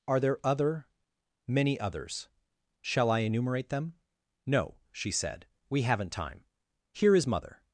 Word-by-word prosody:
"Are 130 -1 +4
there 135 +1 +2
other?" 145 +1 +1 0.6
"Many 140 +1 +2
others. 100 -3 -6 0.5
Shall 120 -2 +2
I 115 0 +4
enumerate 125 +4 0
them?" 155 +4 -4 0.5
"No," - - +1
she - - -5
said, - - -2 0.2
"we 140 -1 +1
haven't 110 -7 +1
time. - - -7 0.5
Here 205 -2 +7
is 165 -8 +4
mother." 115 - -3
130 Hz, 140 wpm, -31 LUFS, 120-140 Hz, 0.6 s, Here